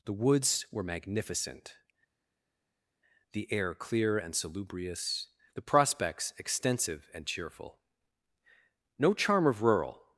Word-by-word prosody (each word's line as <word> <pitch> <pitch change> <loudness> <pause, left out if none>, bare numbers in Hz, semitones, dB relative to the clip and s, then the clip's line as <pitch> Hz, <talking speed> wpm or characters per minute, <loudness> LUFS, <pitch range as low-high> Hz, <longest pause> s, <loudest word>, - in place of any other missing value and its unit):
The 105 - -5
woods 130 +5 +4
were 105 -3 -5
magnificent, 90 +5 -5 1.5
the 105 - -7
air 95 -5 0
clear 110 +2 0
and 80 -5 -8
salubrious, 90 0 -4 0.3
the - - -9
prospects 145 0 +3
extensive 125 - -1
and - - -12
cheerful. - - -8 1.2
No 195 - +6
charm 200 -6 +3
of 115 -6 +2
rural 115 -2 +2
110 Hz, 105 wpm, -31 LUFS, 90-130 Hz, 1.5 s, No